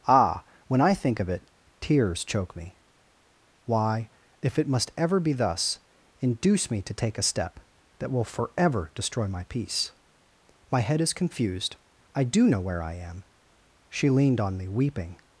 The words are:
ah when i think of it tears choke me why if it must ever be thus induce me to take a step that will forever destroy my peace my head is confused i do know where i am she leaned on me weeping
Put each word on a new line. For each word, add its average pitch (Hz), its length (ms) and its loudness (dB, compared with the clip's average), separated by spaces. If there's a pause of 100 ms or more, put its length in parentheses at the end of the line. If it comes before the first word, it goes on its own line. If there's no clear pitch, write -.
ah 110 360 6 (240)
when 131 140 4
i 180 120 6
think 131 260 0
of 92 100 -2
it 87 180 -4 (320)
tears 113 440 2
choke - 320 -4
me 85 200 -14 (880)
why 110 440 0 (320)
if - 160 -2
it 156 100 0
must 131 300 0
ever 170 220 0
be 156 140 0
thus 110 460 -2 (400)
induce 151 520 2
me 107 100 -2
to - 120 -10
take 110 240 -4
a 101 60 -2
step - 360 -4 (400)
that 127 120 -6
will 123 120 0
forever 117 720 -2
destroy 113 320 -4
my 90 180 -6
peace - 460 -6 (800)
my 131 80 2
head 151 220 0
is 160 120 0
confused 104 600 -4 (380)
i 139 120 0
do 208 220 2
know 127 120 2
where 90 240 -4
i 82 120 -6
am 87 280 -12 (680)
she - 200 0
leaned 131 320 4
on 95 160 -2
me 92 100 -8
weeping 98 540 -4 (180)